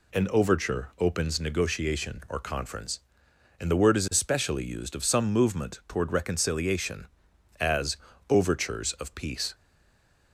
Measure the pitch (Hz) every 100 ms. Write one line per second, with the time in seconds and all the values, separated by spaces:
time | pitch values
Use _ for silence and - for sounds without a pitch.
0 | _ 98 95 113 101 87 - 65 67 -
1 | 90 - 80 78 80 82 87 - 80 76
2 | - - - 69 - 69 65 55 - -
3 | _ _ _ _ _ _ 87 85 107 107
4 | 95 - - 139 - 71 62 58 60 71
5 | - 120 113 110 120 92 64 - - 90
6 | 85 87 - 85 - 80 90 92 - 50
7 | - _ _ _ _ _ 80 76 71 -
8 | - - - 104 90 80 - 57 57 -
9 | 69 - - 62 - - _ _ _ _
10 | _ _ _